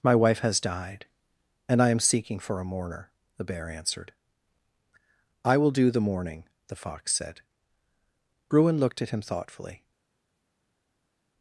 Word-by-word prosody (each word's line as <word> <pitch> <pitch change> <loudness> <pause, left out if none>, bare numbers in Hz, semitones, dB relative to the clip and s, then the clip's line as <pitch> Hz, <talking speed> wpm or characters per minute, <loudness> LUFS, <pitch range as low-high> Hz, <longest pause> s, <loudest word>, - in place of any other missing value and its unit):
"My 125 -1 +6
wife 115 -1 +5
has 110 -5 +2
died, 90 +3 -8 0.6
and 125 -1 +5
I 125 - +6
am 115 0 +2
seeking 110 -2 +2
for 100 0 -6
a 90 - -8
mourner," 90 -2 -9 0.3
the - - -8
bear 85 -3 -8
answered. 80 -1 -5 1.3
"I 125 +2 +4
will 145 0 +4
do 130 -2 +4
the 115 -3 0
mourning," 90 -5 -6 0.2
the - - -12
fox - - -5
said. - - -3 1.1
Bruin 155 +1 +5
looked 130 -3 0
at - - -5
him 110 -3 -5
thoughtfully. - - -10
110 Hz, 140 wpm, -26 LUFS, 90-125 Hz, 1.3 s, My